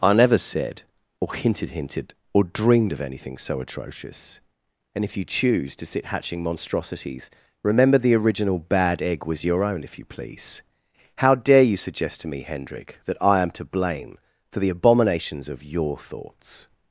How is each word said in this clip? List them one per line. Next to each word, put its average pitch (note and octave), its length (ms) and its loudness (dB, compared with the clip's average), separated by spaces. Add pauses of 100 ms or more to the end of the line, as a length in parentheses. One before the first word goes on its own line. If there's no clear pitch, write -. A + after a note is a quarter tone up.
"I G2 100 6
never A#2 260 6
said, - 420 -4 (380)
or E2 120 -2
hinted F#2+ 400 -2
hinted, C#2+ 440 -8 (180)
or G2+ 100 4
dreamed A2 480 2
of, C2+ 100 -8
anything C2+ 360 -10
so C2+ 240 -4
atrocious. - 800 -12 (540)
And G#2 100 -2
if - 100 -10
you F#2+ 80 -4
choose F#2 520 0
to - 100 -10
sit - 200 -6
hatching - 360 -6
monstrosities, E2 880 -6 (320)
remember C3 380 4
the A#2+ 160 4
original G#2+ 420 2
bad F2 460 0
egg E2+ 240 -4
was D#2+ 180 -4
your F2 180 2
own, G2 200 -4
if - 160 -16
you A1 60 -16
please. - 580 -8 (560)
How C3+ 160 6
dare C3+ 260 6
you A2+ 160 4
suggest - 440 -4
to E2 60 -8
me, C#2+ 140 -6
Hendrik, C#2 640 -10
that - 160 -4
I G2 200 6
am F2 100 -2
to - 140 -8
blame C#2+ 520 -4 (340)
for - 80 -6
the F#2+ 120 2
abominations F2 760 2
of C#2 160 -10
your D2 360 -4
thoughts?" - 680 -14 (220)